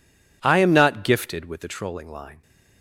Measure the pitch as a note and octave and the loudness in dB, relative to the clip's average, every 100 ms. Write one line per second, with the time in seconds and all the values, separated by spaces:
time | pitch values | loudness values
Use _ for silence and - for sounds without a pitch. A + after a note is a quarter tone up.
0 | _ _ _ _ C3 E3 F#3 D#3 D3 A2 | _ _ _ _ 0 4 4 6 4 2
1 | G2+ A#2+ - E2+ E2+ D#2+ E2 - F#2+ F2 | 0 0 0 -12 -10 -14 -12 -10 -10 -10
2 | D#2+ D2 C#2+ D2+ _ _ _ _ | -14 -16 -16 -20 _ _ _ _